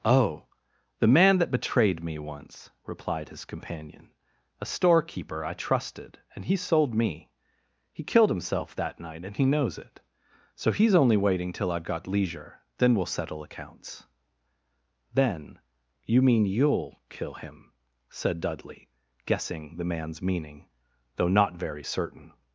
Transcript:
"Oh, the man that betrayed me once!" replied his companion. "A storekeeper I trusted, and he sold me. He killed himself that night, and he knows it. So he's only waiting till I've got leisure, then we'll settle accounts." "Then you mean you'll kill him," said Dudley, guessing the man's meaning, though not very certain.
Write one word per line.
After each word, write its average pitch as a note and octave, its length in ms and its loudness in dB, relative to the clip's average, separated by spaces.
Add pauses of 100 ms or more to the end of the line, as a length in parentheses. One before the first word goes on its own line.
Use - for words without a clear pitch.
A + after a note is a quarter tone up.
"Oh, G#2+ 420 2 (540)
the A2+ 80 4
man F#3 300 6
that F3 140 0
betrayed G#2+ 520 0
me D#2+ 140 -6
once!" D2 540 -12 (160)
replied E2 420 -6
his - 160 -14
companion. D#2+ 680 -12 (480)
"A - 60 -8
storekeeper E3 800 0
I E2 80 -4
trusted, - 680 -4 (160)
and G2 100 -8
he E3 100 0
sold D#3 400 2
me. G#2 340 0 (640)
He D3+ 100 -8
killed A3 280 4
himself F2 440 -4
that E2 240 -6
night, E2 260 -10
and G2+ 100 -10
he C3+ 80 0
knows C#3 340 0
it. - 220 -18 (540)
So - 180 0
he's G#3+ 220 4
only B2+ 220 6
waiting F#2 360 2
till F#2 200 -2
I've E2+ 120 -4
got E2+ 240 -6
leisure, F#2 520 -4 (180)
then B2 160 4
we'll F#2+ 120 0
settle D#2+ 360 -6
accounts." - 640 -16 (1040)
"Then G2+ 460 -2 (480)
you B2 160 4
mean A#2 240 4
you'll G2 540 0 (100)
kill D2 240 -8
him," - 380 -16 (360)
said E2+ 320 -4
Dudley, - 480 -6 (380)
guessing E2 520 -4
the F2 60 -4
man's D#2+ 380 -4
meaning, D#2 460 -4 (480)
though F2+ 120 2
not F#2+ 280 4
very D2+ 280 -6
certain. D2 520 -8 (220)